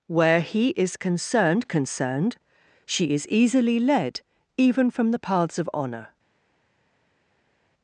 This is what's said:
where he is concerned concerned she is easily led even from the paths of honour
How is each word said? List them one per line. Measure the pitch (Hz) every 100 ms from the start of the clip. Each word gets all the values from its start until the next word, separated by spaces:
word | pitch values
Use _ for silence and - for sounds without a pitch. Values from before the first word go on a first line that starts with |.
| -
where | 165 165 165
he | 160 214 233
is | - 185 -
concerned | 185 175 - 233 170 190 -
concerned | 160 131 - 131 131 202 - _ _ _ _
she | - - 180
is | 147 -
easily | 220 240 262 240 233
led | 247 269 131 - _ _ _ -
even | 254 254 247
from | - 226
the | 240
paths | - 190 165 -
of | 160
honour | 147 131 117 110 _ _ _ _ _ _ _ _ _ _ _ _ _ _ _ _ _